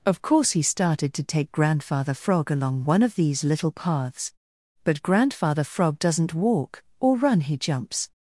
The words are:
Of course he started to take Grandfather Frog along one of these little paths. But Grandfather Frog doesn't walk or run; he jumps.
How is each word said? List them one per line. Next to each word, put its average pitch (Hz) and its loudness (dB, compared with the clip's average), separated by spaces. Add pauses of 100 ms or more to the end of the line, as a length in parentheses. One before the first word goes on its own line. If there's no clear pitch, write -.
Of 185 0
course 311 2
he 160 0
started 156 0
to 151 -4
take 147 -2
Grandfather 147 0
Frog 170 -2
along 135 -2
one 170 4
of 240 0
these 147 0
little 151 0
paths. 139 -6 (500)
But 151 -2
Grandfather 185 2
Frog 156 0
doesn't 160 0
walk 180 -2 (180)
or 262 4
run; 240 2
he 139 -2
jumps. - -4 (240)